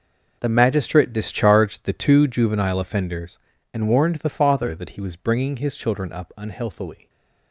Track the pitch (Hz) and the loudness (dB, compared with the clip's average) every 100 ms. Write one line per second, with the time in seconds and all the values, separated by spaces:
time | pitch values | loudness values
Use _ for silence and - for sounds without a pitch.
0 | _ _ _ _ 117 113 123 143 - 156 | _ _ _ _ -2 2 4 2 2 2
1 | 127 110 - - 104 107 107 - - - | 2 -2 -4 2 4 6 4 -2 -6 -2
2 | - 143 147 120 113 104 95 92 92 104 | 2 4 4 0 0 0 0 -2 -2 -4
3 | 90 85 85 - _ _ _ 113 107 123 | -4 -6 -10 -16 _ _ _ -4 0 2
4 | 165 156 151 - 143 139 120 82 90 - | 2 -2 -6 0 2 2 -2 -6 -10 -8
5 | 98 85 - 120 135 131 143 - 117 101 | -8 -4 -2 0 -2 -4 -6 -4 -4 -2
6 | 92 87 90 - 104 98 117 - 90 - | -4 -8 -12 -12 -12 -8 -8 -6 -10 -10
7 | _ _ _ _ _ | _ _ _ _ _